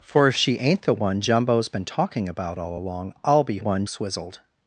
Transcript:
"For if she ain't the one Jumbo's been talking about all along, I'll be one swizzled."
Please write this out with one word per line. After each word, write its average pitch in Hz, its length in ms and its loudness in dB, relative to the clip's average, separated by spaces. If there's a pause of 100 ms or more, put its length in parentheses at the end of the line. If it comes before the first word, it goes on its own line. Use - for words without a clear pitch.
"For 143 260 4
if 131 80 2
she - 240 0
ain't 147 220 2
the - 120 2
one 101 280 0
Jumbo's 117 480 2
been 95 160 -6
talking 135 420 -2
about 87 300 -6
all 85 200 -6
along, 90 380 -8 (100)
I'll 143 200 4
be 104 160 -4
one 98 300 -2
swizzled." 92 520 -8 (260)